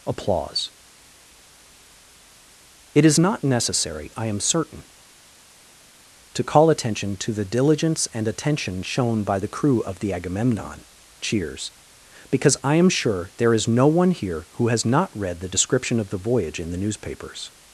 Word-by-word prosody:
(Applause.) - - -2 2.2
It 150 +1 +7
is 160 0 +7
not 185 +1 +2
necessary, 115 - 0
I 110 - -5
am 105 -2 -4
certain, 160 - 0 1.5
to - - -1
call 155 +2 +6
attention 105 -8 -2
to 115 +5 -4
the 105 -1 -4
diligence 155 - +2
and 110 -2 -5
attention 110 -6 -3
shown 115 -1 -1
by 100 -1 -1
the 105 +2 -5
crew 135 -7 +1
of 95 -1 -8
the 105 -3 -3
Agamemnon 95 +6 -4 0.4
(cheers) - - -4 0.6
because 145 -3 +4
I 140 +3 +2
am 175 +3 +6
sure 95 - 0
there 115 -1 +3
is 110 +2 +1
no 125 +5 +5
one 180 +4 +5
here 85 - -5
who 120 - -1
has 115 -1 +1
not 140 - +1
read 90 -4 -6
the 95 0 -9
description 120 +5 +1
of 100 -3 -6
the 105 - -5
voyage 110 -6 -2
in 85 -1 -8
the 90 +2 -6
newspapers. 105 0 -8
115 Hz, 150 wpm, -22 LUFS, 100-145 Hz, 2.2 s, It